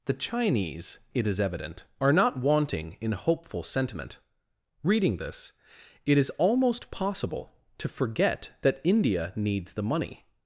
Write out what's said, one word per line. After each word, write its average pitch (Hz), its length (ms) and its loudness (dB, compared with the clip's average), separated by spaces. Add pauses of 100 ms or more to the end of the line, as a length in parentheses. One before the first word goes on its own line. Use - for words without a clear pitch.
The 139 80 0
Chinese, 107 840 -2 (160)
it 113 140 0
is 98 120 0
evident, 85 440 -4 (160)
are 135 120 4
not 190 260 4
wanting 127 640 0
in 110 120 -2
hopeful 107 500 -2
sentiment. 107 560 -4 (680)
Reading 180 340 2
this, 76 360 -8 (540)
it 143 100 6
is 135 140 4
almost 240 580 2
possible - 640 -4 (260)
to - 100 -6
forget 131 640 -2 (120)
that 135 200 4
India 117 520 2
needs 101 380 0
the 104 100 -4
money. 123 420 -2 (200)